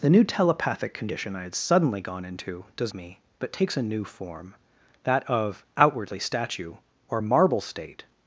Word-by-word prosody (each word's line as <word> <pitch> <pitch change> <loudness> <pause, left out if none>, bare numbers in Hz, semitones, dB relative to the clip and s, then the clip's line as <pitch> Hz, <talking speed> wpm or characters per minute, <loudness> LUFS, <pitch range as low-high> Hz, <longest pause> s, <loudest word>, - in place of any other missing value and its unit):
The 145 - +4
new 205 +8 +10
telepathic 175 -7 +1
condition 95 - -5
I 90 - -7
had 90 -1 -11
suddenly 155 - +3
gone 90 0 -8
into 90 0 -9
does 120 -3 -3
me. 90 0 -14 0.2
But - - -6
takes 190 -5 0
a - - +1
new 110 -2 -3
form, 90 -1 -13 0.5
that 130 +1 +3
of 110 -6 -1
outwardly - - +4
statue 85 0 -3 0.3
or 115 - -2
marble 130 +13 +5
state. - - -10
105 Hz, 165 wpm, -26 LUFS, 90-135 Hz, 0.5 s, new